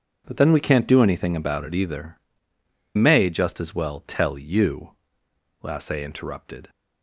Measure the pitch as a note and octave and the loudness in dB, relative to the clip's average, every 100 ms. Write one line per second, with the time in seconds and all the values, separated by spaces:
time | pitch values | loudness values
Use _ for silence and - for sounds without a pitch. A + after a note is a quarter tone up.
0 | _ _ - B2 D3 D#3 - C3 A2 C3 | _ _ -16 2 4 4 4 2 6 4
1 | G#2+ F2 F2 E2+ D#2 D2 D2 F2 F#2 D2 | 6 2 -2 -2 -4 -4 -4 -4 -4 -6
2 | D#2+ _ _ _ _ _ _ _ _ G#2 | -10 _ _ _ _ _ _ _ _ 2
3 | B2+ D3+ F#2 E2+ F2 - E2 E2+ D#2 C#2+ | 4 4 2 0 -4 -4 -6 -4 -6 -8
4 | - - D#2+ C#2 C#2+ G2 F#2 C#2 - _ | -10 -2 -2 -2 -2 0 0 -2 -14 _
5 | _ _ _ _ _ _ - D2 - D2+ | _ _ _ _ _ _ -10 -8 -6 -8
6 | D2 D2 D#2 D2 - B1+ - _ _ _ | -8 -10 -12 -12 -14 -18 -18 _ _ _